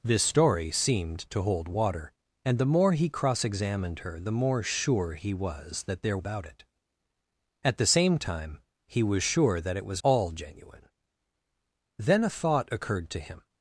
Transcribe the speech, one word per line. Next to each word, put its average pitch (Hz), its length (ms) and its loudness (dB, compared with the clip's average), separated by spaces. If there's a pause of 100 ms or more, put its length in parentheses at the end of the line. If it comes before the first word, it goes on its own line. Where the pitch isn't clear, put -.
This 113 200 2
story 90 480 2
seemed 82 580 -2
to 98 140 -2
hold 90 240 -2
water, 90 440 -2 (320)
and 127 140 0
the 131 80 2
more 175 280 4
he 165 140 2
cross 131 380 0
examined 98 540 -2
her 82 200 -10
the 95 120 -4
more 123 320 0
sure 92 500 0
he 101 200 -4
was 90 500 -6
that 95 180 -6
there 104 160 0
about 101 280 -6
it; - 200 -20 (1000)
at 135 140 0
the 107 100 2
same 175 320 4
time, 78 420 -6 (260)
he 120 160 0
was 101 200 2
sure 110 380 2
that 90 160 -4
it 98 80 -6
was 98 180 -6
all 120 300 2
genuine. - 580 -14 (1120)
Then 196 260 4
a 202 60 0
thought 147 420 0
occurred 98 380 -4
to - 80 -6
him. - 240 -12 (180)